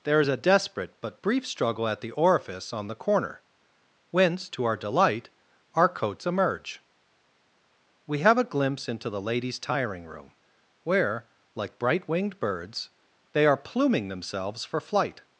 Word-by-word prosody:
There 150 +1 +5
is 145 -2 +4
a 130 - +1
desperate 195 +5 +2
but - - -9
brief 250 +6 +1
struggle 115 - -1
at 105 - -3
the 115 - -8
orifice 125 - +1
on 105 -2 -6
the 110 - -8
corner, 205 - 0 0.7
whence, 185 0 +3
to 125 - -4
our 115 -1 +2
delight, - - +2 0.4
our - - +7
coats 105 - -5
emerge. 180 +1 0 1.2
We 150 0 -2
have 225 +9 +7
a 250 - +5
glimpse 140 - -2
into 120 0 -5
the 100 -2 -5
ladies' 120 +3 -3
tiring 105 -10 -3
room, 75 -3 -16 0.5
where, - - +1 0.3
like - - -7
bright 160 +10 +1
winged 190 +5 -1
birds, 90 - -4 0.4
they 150 0 +5
are 140 -3 +6
pluming 245 - +1
themselves 95 +4 -6
for - - -3
flight. - - -1
135 Hz, 155 wpm, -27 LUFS, -, 1.2 s, our